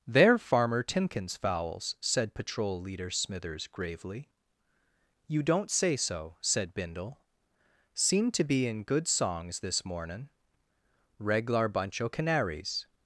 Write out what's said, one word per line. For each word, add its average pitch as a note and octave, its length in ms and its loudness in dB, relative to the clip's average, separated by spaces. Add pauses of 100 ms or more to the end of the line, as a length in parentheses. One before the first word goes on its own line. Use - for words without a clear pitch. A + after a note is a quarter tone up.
"They're F3 300 8
Farmer A#2+ 460 2
Timkins' F3 540 -2
fowls," E2+ 640 -4
said A2+ 320 0
Patrol G2+ 480 -4
leader F#2 300 -6
Smithers F2 560 -4
gravely. F#2 640 -8 (960)
"You D3+ 160 0
don't E3+ 260 2
say F3 260 2
so," E2 460 -4
said F#2+ 320 0
Bindle. F2 460 -6 (720)
"Seem G#3+ 380 2
to F3+ 120 0
be C3+ 240 2
in A2 160 -4
good D3 240 0
songs F2 520 -2
this - 260 -2
mornin'. F2 440 -8 (920)
Reg'lar A2+ 480 2
bunch G2 340 -2
o' A#2 80 0
canaries." C3 760 -2 (180)